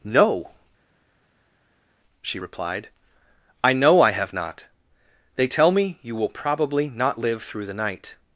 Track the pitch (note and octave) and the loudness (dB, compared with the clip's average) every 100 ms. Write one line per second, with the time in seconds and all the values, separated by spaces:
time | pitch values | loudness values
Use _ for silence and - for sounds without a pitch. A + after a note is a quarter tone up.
0 | G#2 A#2+ G#3+ F#2+ - _ _ _ _ _ | 2 4 4 2 -6 _ _ _ _ _
1 | _ _ _ _ _ _ _ _ _ _ | _ _ _ _ _ _ _ _ _ _
2 | _ _ - F#2 F2+ - E2+ F2+ - _ | _ _ -12 -10 -10 -8 -6 -6 -10 _
3 | _ _ _ _ _ _ B2+ C3 C#3+ F3+ | _ _ _ _ _ _ 0 4 6 6
4 | A2+ G2 G2 F#2+ E2 - - _ _ _ | 4 2 -6 -6 -8 -10 -20 _ _ _
5 | _ _ _ - C3 - D#3+ F#3+ G3 E3 | _ _ _ -4 -2 4 4 4 -2 -6
6 | A#2 A2+ G#2+ - D3 D3+ C#3+ C#3+ D3 A#2 | -8 -2 -2 -2 -4 -2 0 -2 -4 -2
7 | C3 A#2 A#2 A2+ - G#2+ G2+ G2 G#2+ F#2 | -2 0 -4 -4 -8 -8 -8 -4 -6 -6
8 | - - _ | -16 -20 _